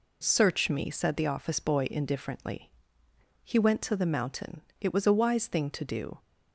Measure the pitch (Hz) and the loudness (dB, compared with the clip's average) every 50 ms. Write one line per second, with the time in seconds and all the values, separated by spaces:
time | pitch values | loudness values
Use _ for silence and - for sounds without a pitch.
0 | _ _ _ _ - - - - 220 185 - - - - 147 139 - - 147 - | _ _ _ _ -2 0 4 6 6 4 4 2 -2 -2 -2 -2 -2 -6 -4 -2
1 | - 160 147 - 156 147 139 139 - - 156 - - - 151 139 135 - - 147 | -2 -2 0 0 -2 -2 -2 -4 -4 -4 -6 -2 0 0 2 2 0 0 -2 -2
2 | 147 - 143 135 - - 127 - - - - - - - - - _ _ _ _ | -2 -2 -2 -4 -4 -8 -10 -8 -8 -8 -8 -8 -12 -18 -20 -20 _ _ _ _
3 | _ _ _ _ _ _ _ _ _ - - 233 208 214 220 214 - - 214 190 | _ _ _ _ _ _ _ _ _ 0 2 4 4 4 2 2 0 -2 0 0
4 | 185 170 156 127 120 135 - - - - - 151 - _ _ _ - 190 - 202 | 0 0 0 0 -2 -4 -6 -8 -10 -10 -12 -16 -16 _ _ _ -4 0 0 2
5 | 196 202 208 208 233 240 240 233 - - - 165 147 143 - - - - 113 113 | 4 4 4 4 4 2 2 0 -2 -2 -2 -2 -2 -2 -4 -6 -6 -4 -4 -4
6 | - - - - _ _ _ _ _ _ | -4 -6 -10 -14 _ _ _ _ _ _